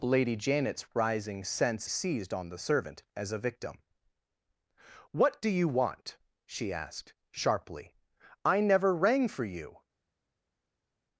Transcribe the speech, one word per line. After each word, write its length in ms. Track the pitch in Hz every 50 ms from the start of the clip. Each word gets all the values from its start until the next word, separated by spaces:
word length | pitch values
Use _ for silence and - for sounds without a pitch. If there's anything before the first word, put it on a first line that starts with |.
| -
Lady 320 | 123 131 131 131 120 117
Janet's 520 | 104 - 139 139 147 139 107 98 - - - _
rising 480 | 117 110 113 113 107 101 107 101 98 92
sense 440 | - - - 143 123 113 107 -
seized 460 | - - - - 185 156 113 95 -
on 160 | 107 92 90 85
the 80 | 87
servant 460 | 87 - - 151 135 92 78 71 - _ _ _
as 160 | 101 104 98
a 80 | 107 104
victim. 400 | 110 123 120 _ - 82 69 - _ _ _ _ _ _ _ _ _ _ _ _ _ _ _ _ _ _ _ _ - - - - - _
"What 320 | - 147 240 285 - _
do 80 | - 220
you 180 | 190 180 175 156
want?" 480 | 127 127 127 98 - _ _ - - _ _ _ _ _ _
she 260 | _ - - 117 98
asked, 400 | 87 82 78 - - - - - _ _ _ _
sharply. 640 | - - - 139 110 95 _ - 85 73 - - _ _ _ _ _ _ - - - _ _
"I 140 | 147 180 202
never 360 | 214 208 196 185 180 196 180
rang 320 | 160 170 214 262 277 262 214
for 160 | - - 120
you." 380 | 101 90 85 76 65 - - _ _ _ _ _ _ _ _ _ _ _ _ _ _ _ _ _ _ _ _ _ _ _ _ _ _ _